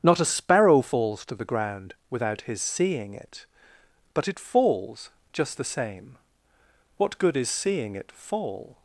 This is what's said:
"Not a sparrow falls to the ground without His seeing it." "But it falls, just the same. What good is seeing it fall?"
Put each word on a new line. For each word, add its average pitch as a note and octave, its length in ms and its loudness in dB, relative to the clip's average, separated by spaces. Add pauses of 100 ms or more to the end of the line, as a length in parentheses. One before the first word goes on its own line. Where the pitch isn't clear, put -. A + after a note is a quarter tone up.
"Not E3+ 160 6
a E3+ 60 2
sparrow F3+ 560 6
falls A2+ 440 -2
to B2 100 -10
the A2 100 -8
ground G#2 480 -4 (160)
without A2 320 -4
His A2 200 -8
seeing C#3 520 -4
it." - 320 -16 (680)
"But D3+ 140 0
it F#3+ 120 -6
falls, A#2 720 0 (220)
just - 260 -4
the - 80 -6
same. G#2 520 -8 (800)
What G3+ 200 -2
good E3+ 180 2
is B2+ 140 0
seeing B2+ 460 -4
it - 160 -12
fall?" D#3+ 640 -8 (100)